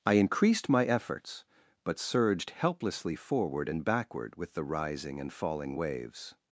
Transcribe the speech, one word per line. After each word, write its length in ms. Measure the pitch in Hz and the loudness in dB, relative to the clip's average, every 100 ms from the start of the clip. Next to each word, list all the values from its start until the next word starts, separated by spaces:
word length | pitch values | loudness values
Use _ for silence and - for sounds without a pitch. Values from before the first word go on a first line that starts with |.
I 100 | - | 6
increased 540 | 104 98 - 208 220 - | 6 6 6 4 4 4
my 180 | 127 | 2
efforts, 600 | 123 120 - - - - _ _ _ _ | 4 0 0 -8 -8 -16 _ _ _ _
but 160 | - 82 | -6 -6
surged 520 | - 127 110 95 - | 0 2 4 2 -2
helplessly 640 | - 170 175 107 - 87 76 | -2 -2 0 -4 -4 -6 -6
forward 520 | - 139 87 69 73 | -2 -2 0 -2 -2
and 140 | 82 | -2
backward 520 | 90 117 110 - 57 - | 0 0 -2 -8 -10 -10
with 160 | 85 | -10
the 120 | - | -8
rising 580 | 71 78 78 73 73 71 | -4 -4 -4 -6 -8 -8
and 100 | 69 | -10
falling 460 | - 87 78 69 69 | -6 -6 -4 -6 -4
waves. 580 | 80 64 58 - - _ _ | -4 -4 -8 -14 -18 _ _